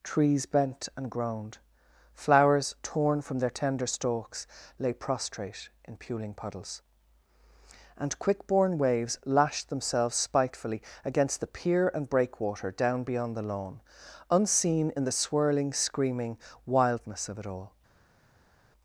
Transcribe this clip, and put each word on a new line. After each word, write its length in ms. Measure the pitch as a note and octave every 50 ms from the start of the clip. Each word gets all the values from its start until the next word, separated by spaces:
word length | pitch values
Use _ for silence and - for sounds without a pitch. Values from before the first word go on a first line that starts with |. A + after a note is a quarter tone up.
| -
Trees 440 | - - D#3+ D3+ D3 C#3+ C#3 C3+
bent 420 | - - C#3+ C#3 C3+ B2+ _ - - _
and 140 | - C3+ A#2+
groaned. 480 | - A#2+ A#2 A#2 A2+ A2 G#2+ G#2+ - - _ _ _ _ _ _ _ _ _ _ _
Flowers, 640 | - - - C#3+ C#3 C#3+ C#3+ C#3+ C#3+ C#3 - - _ -
torn 380 | - - D#3+ D3 D3 D3 D3
from 180 | C#3+ - C3+ C3
their 100 | B2+ A#2+
tender 380 | - - D3 C#3 C3+ B2 B2+
stalks, 600 | B2 - - - B2 A#2+ A#2 G#2+ - - - - _ - - - - _ -
lay 140 | C3 B2 B2
prostrate 760 | - - - C3 A#2+ - - - - G2+ F#2+ - - - - _ _ -
in 120 | - A2+
puling 360 | - - - B2 A2 A2 G#2 G2+
puddles. 480 | - - G#2 F#2+ F#2 F2+ - - - _ _ _ _ _ _ _ _ _ _ _ _ _ - - - - - - - - - -
And 200 | - C#3 C#3+ -
quick 300 | _ - G3 G3+ - -
born 300 | - F#3+ G3 F#3+ F#3 F3+
waves 420 | D3+ C#3 B2+ B2 A#2 A#2 A#2 - - -
lashed 440 | C3+ C3+ C#3+ D3 D3+ - - - -
themselves 460 | - C3+ - - - B2 A#2+ - -
spitefully 680 | - - - - C#3 C3 B2+ - - - A2+ A2 A2 - - - - -
against 340 | C3+ C3 D3+ C#3 C3+ - -
the 80 | -
pier 440 | - - - - F3 F3 F3+ F3+ - -
and 160 | D#3 C#3+ B2
breakwater 640 | C#3 C3 B2+ B2 - - A2+ G#2 G#2 - - F#2+
down 320 | G2 - B2+ B2 B2+ B2+ B2+
beyond 320 | B2+ B2 A#2+ A#2+ A#2 A2+
the 60 | A2+
lawn, 400 | G#2+ G#2 G2+ G2 G2 F#2+ G2+ - _ _ - - - - - - - _
unseen 600 | E3+ F#3 G#3+ F#3+ - - - F3 D#3+ D#3+ D#3 D#3 -
in 100 | C#3+ C3+
the 60 | C3
swirling, 600 | - - - - D3+ D3 D3 D3 C#3+ C#3+ C#3+ C#3+
screaming 640 | C3 - - - - - C3+ C3 B2 B2 A#2+ A#2 A#2 - - - - - _
wildness 640 | B2 B2+ C3 B2+ B2 A#2+ A2+ - G#2+ G2+ - - -
of 100 | G2+ G#2+
it 80 | G2+
all. 300 | G#2 F#2+ F#2 F#2+ G#2 _ _ _ _ _ _ _ _ _ _ _ _ _ _ _ _ _ _ _ _ _ _